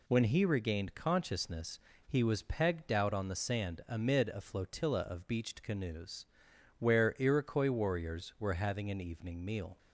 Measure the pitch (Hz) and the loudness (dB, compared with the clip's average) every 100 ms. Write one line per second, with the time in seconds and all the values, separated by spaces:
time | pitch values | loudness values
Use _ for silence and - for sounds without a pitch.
0 | _ 123 113 156 196 139 110 104 95 - | _ 4 6 4 4 2 2 0 -2 -4
1 | 160 180 - 90 - 82 80 - - - | 0 0 0 -4 -4 -6 -8 -12 -18 -20
2 | - 135 113 107 - - 165 165 - 104 | -4 2 2 2 -2 0 0 0 0 2
3 | 101 101 95 92 - 120 95 85 - 113 | 2 0 -2 -4 -2 -2 -2 -6 -6 -2
4 | 117 139 104 101 - 98 90 - 160 107 | 2 2 2 -2 -6 -6 -6 -4 0 0
5 | - 87 - 113 113 - - 101 92 80 | -2 -6 -4 -4 -4 -10 -6 -4 -4 -8
6 | 85 - - _ - - - _ 117 113 | -12 -14 -16 _ -20 -20 -20 _ 4 6
7 | 110 - 131 147 139 147 139 120 101 90 | 4 4 2 2 0 0 2 2 2 0
8 | 82 82 - - 104 90 104 98 104 98 | -2 -6 -10 -4 -2 0 0 -2 -4 -4
9 | 87 82 90 85 92 110 87 92 _ | -6 -8 -8 -8 -4 -4 -6 -12 _